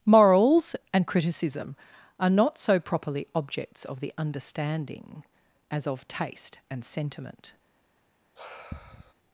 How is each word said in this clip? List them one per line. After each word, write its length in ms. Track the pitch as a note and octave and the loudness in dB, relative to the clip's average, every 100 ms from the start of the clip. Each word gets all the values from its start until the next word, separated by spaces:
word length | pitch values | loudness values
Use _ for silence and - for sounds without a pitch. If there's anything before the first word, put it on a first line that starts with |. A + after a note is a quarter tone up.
Morals 680 | - A3 G3+ F#3 A#3+ E4 - - _ | 8 8 10 8 6 4 2 -10 _
and 140 | F#3+ | 0
criticism 680 | F3 F#3 D#3+ - D#3+ D3 - C#3 - - _ - | 2 0 0 -2 -4 -6 -12 -14 -20 -20 _ -4
are 100 | F#3 | 2
not 280 | F#3+ B3+ - | 4 2 0
so 220 | - F#3 | 0 0
properly 480 | - D#3+ - C#3+ - | 0 -6 -4 -8 -4
objects 500 | D#3+ C#3 - - - | -4 -4 -10 -10 -14
of 140 | - C3 | -12 -10
the 120 | C#3 - | -10 -6
understanding 1040 | D3+ C#3 - - D3 D#3+ C3+ - - D#3 - _ _ _ _ | -6 -6 -8 -6 -4 -4 -8 -12 -16 -20 -20 _ _ _ _
as 160 | D3 | -6
of 220 | C#3+ C3 - | -6 -8 -10
taste 520 | - D3+ - - - _ | -8 -8 -8 -16 -16 _
and 120 | C3 | -12
sentiment. 720 | A#2+ - D3 - A#2+ - - _ _ _ _ _ _ _ _ - - - - - - - - _ _ | -10 -8 -8 -8 -14 -16 -20 _ _ _ _ _ _ _ _ -20 -20 -18 -16 -18 -18 -20 -20 _ _